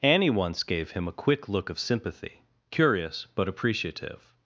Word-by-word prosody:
Annie 155 +4 +7
once 90 -6 0
gave 80 -3 -3
him 90 -3 -4
a - - -5
quick 145 +8 +1
look 100 -2 -2
of - - -8
sympathy, - - -3 0.3
curious 80 - +2
but 95 - +1
appreciative. 110 +3 -3
95 Hz, 160 wpm, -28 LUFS, 90-130 Hz, 0.3 s, Annie